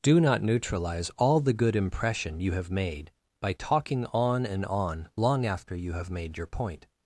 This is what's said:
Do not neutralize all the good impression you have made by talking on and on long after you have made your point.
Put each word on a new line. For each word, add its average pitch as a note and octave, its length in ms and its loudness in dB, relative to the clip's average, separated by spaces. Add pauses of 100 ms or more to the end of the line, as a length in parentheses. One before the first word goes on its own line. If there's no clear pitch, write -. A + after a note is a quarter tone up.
Do D3+ 160 6
not C3+ 220 4
neutralize F2 760 -2
all D3 220 4
the C3+ 120 2
good A2+ 220 2
impression G2 640 -2
you F#2 140 0
have F2+ 180 -4
made F2 400 -4 (280)
by G2 140 -2
talking D3 540 0
on B2 400 2
and G2 180 -2
on E2+ 500 -2
long B2 300 2
after F#2+ 300 -4
you F2 180 -4
have E2+ 160 -6
made E2 300 -6
your E2 80 -8
point. F#2 400 -6 (180)